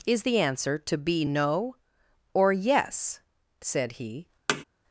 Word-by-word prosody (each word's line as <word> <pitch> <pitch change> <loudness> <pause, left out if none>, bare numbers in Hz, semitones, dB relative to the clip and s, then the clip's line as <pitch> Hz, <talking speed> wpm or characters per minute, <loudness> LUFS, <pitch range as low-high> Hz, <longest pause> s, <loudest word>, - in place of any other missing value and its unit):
Is 230 -2 +2
the 240 -4 +3
answer 140 -3 +1
to 155 +2 -2
be 160 +2 0
no, 150 - 0 0.6
or 195 +1 +6
yes?" 225 +9 +1 0.4
said 120 -2 -2
he. 130 +6 -11
160 Hz, 120 wpm, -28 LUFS, 145-200 Hz, 0.6 s, or